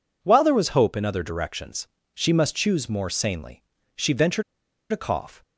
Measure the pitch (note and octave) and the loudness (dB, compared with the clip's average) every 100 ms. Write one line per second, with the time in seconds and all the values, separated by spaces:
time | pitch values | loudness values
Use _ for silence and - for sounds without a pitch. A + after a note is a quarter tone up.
0 | _ _ E3+ A#3+ D#4 C4 E3 C#3 G#2+ G#2+ | _ _ 4 6 6 2 2 2 2 2
1 | G#2 G2 E2 E2 D#2+ - B1+ - - _ | -2 -4 -4 -6 -6 -8 -12 -14 -14 _
2 | _ - - E3 D3 - G#3+ F3 A#2 G#2 | _ -4 0 2 2 0 -2 -2 -2 -4
3 | F#2 - A2 F2 B1 - _ _ _ - | -4 -4 -4 -6 -10 -20 _ _ _ -6
4 | - B2+ E3 G3 - _ _ _ _ G#3+ | -4 2 2 0 -6 _ _ _ _ -6
5 | - F2 - - _ | -4 -4 -6 -20 _